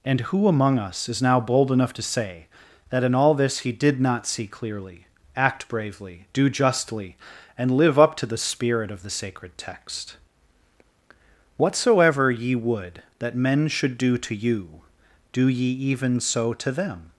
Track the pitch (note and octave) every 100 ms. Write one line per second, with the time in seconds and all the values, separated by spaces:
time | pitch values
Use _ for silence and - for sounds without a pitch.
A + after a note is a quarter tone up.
0 | C3+ C3 A#2+ F#3+ G#3 D3 C3+ C3 G2 -
1 | - A2 C3 B2+ A2+ B2+ C3 C3 B2+ -
2 | - - G#2 E2+ D#2 - - _ _ B2+
3 | B2+ B2+ D3 D3 C3+ - C3 A2+ D3 C3
4 | C3 A#2+ - - G#2+ - A2+ G#2 F#2+ F2
5 | _ _ _ - C3+ - - A2+ G#2+ G2
6 | G2 F2 - C3 C#3 - C3+ - - A2
7 | F#2+ - - - - - B2+ B2+ E3 C#3
8 | D3+ - G#2+ A2+ - - A#2+ A#2 G#2 G2+
9 | G2 - G2+ - F2+ - - F2 - -
10 | - - _ _ _ _ _ _ _ _
11 | _ _ _ _ _ - D3+ - B3 G#3
12 | E3 C#3 C3 A#2 B2 B2 A#2 A2+ F2+ -
13 | - _ A#2+ B2 C3 C#3 D3+ - C#3+ A#2+
14 | B2+ A#2+ - G#2+ A#2 A2+ F2 D#2 _ _
15 | _ _ _ B2+ C3 B2+ B2+ B2+ C3+ B2+
16 | C3 B2 - B2 A#2 A2+ C#3+ C3+ F#3+ F2+
17 | E2